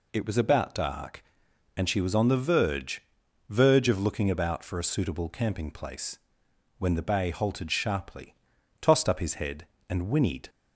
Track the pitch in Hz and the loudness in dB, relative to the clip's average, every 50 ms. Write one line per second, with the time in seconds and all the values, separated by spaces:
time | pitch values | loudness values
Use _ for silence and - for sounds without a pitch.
0 | _ _ - 107 - - 101 120 113 - 147 127 - - - - 80 71 69 - | _ _ -4 -2 -2 0 0 2 4 4 4 2 2 -2 -2 -2 -2 -2 -2 -6
1 | - - - - _ _ _ _ _ _ _ _ _ _ _ - 92 - - 104 | -10 -12 -14 -18 _ _ _ _ _ _ _ _ _ _ _ -2 -2 0 0 0
2 | 90 92 95 107 113 123 135 127 131 156 175 156 110 78 71 69 65 - - - | 0 2 2 2 4 4 2 2 2 2 4 4 4 2 0 -4 -6 -8 -12 -12
3 | _ _ _ _ _ _ _ _ _ - 104 110 131 135 135 135 - 123 107 95 | _ _ _ _ _ _ _ _ _ -4 4 6 6 8 8 6 6 4 2 2
4 | 98 104 - - 104 95 92 85 85 85 82 - - - - 87 85 - - - | 2 -2 0 0 0 0 2 0 0 -2 -2 -6 -6 -6 -6 -4 -4 -4 -2 -2
5 | 92 90 82 85 85 80 - - 120 110 92 - 78 73 - - 78 69 67 - | -2 -2 -2 -4 -6 -6 -4 -2 -2 -2 -2 -4 -8 -8 -8 -10 -12 -12 -10 -10
6 | - - - _ _ _ _ _ _ _ _ _ _ _ _ _ 95 90 85 82 | -12 -12 -12 _ _ _ _ _ _ _ _ _ _ _ _ _ 0 0 2 0
7 | 80 - 104 98 92 87 82 - 110 101 - - 90 78 - - - 113 98 95 | 0 0 0 0 0 -2 -2 -2 -4 -4 -2 -6 -6 -4 -4 -4 -2 -2 -2 -4
8 | - - - - - - _ _ _ _ _ _ _ _ _ _ - - 156 - | -6 -10 -16 -16 -16 -16 _ _ _ _ _ _ _ _ _ _ 4 4 4 4
9 | - 92 90 - 90 78 - - 76 71 71 76 - _ _ _ _ - 92 90 | 4 0 0 0 -2 -6 -4 -6 -6 -6 -6 -10 -14 _ _ _ _ -4 -4 -4
10 | 87 101 127 156 135 90 67 64 - - _ _ _ _ _ | -2 0 2 2 2 2 0 -4 -12 -16 _ _ _ _ _